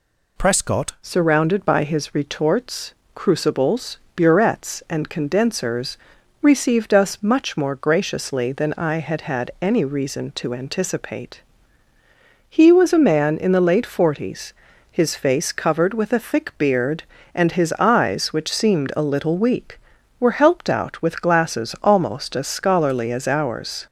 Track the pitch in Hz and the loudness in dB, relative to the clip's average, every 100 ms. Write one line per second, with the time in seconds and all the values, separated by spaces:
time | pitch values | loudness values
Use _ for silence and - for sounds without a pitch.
0 | _ _ _ _ 185 - - 98 147 - | _ _ _ _ 0 0 0 -4 -4 -12
1 | - 185 165 151 160 196 - 151 147 156 | -4 0 4 4 2 0 0 0 0 -4
2 | - 151 143 - 156 208 - - - _ | -2 -6 -6 -2 0 0 -4 -12 -14 _
3 | _ - - 156 156 143 135 233 - - | _ -4 0 2 0 0 0 0 -6 -18
4 | _ - 165 170 214 - - - - 160 | _ 0 4 6 4 0 -10 -14 -8 -6
5 | 147 165 147 185 233 220 120 120 131 - | -6 -6 -2 0 0 -2 -4 -4 -6 -12
6 | - _ _ _ 294 269 - 233 214 202 | -20 _ _ _ 2 4 2 0 4 4
7 | 196 - 208 262 - - 139 135 151 165 | 4 -2 -2 0 -2 -4 -4 -2 0 0
8 | - 139 - 135 120 139 151 - 165 160 | 0 -8 -6 -4 -4 -2 -4 -2 -4 -4
9 | 147 156 - 127 123 - 180 240 139 143 | -6 -8 -4 -6 -6 -4 -2 0 0 -4
10 | 139 127 127 - 135 123 131 - 185 151 | -6 -6 -10 -8 -8 -8 -8 -6 -6 -6
11 | - 117 - - _ _ _ _ _ _ | -8 -12 -12 -20 _ _ _ _ _ _
12 | _ _ _ _ _ - 330 349 349 339 | _ _ _ _ _ 6 8 8 6 4
13 | 254 151 147 160 185 185 180 180 - - | 4 4 2 0 0 2 4 2 0 0
14 | 170 139 98 - - _ _ _ _ - | 0 0 -8 -10 -16 _ _ _ _ -2
15 | 160 - - 131 - - 165 156 180 226 | -2 0 0 0 -2 -4 -2 0 0 -2
16 | 208 233 - 302 302 _ 143 127 127 160 | -2 -2 -2 -4 -4 _ 0 0 0 -4
17 | - - - - 170 185 160 - 196 233 | -10 -20 -12 0 0 2 -2 2 2 4
18 | 113 98 - 156 156 - 220 175 135 - | 2 -2 -4 -6 -6 0 2 2 -2 -4
19 | 151 143 160 175 240 233 - - _ _ | -2 -2 -2 0 0 -2 -6 -20 _ _
20 | _ _ 247 - 302 349 - 117 92 - | _ _ 0 4 4 4 -2 -2 -4 -4
21 | 165 - 175 165 160 - 113 - 202 202 | -4 -2 2 2 2 -4 -8 -2 2 2
22 | 127 104 - - 143 - 196 180 147 131 | 2 -6 -6 -6 -6 -4 0 2 2 0
23 | 117 120 127 147 143 110 - - - | -2 -4 -2 -2 -2 -6 -10 -12 -14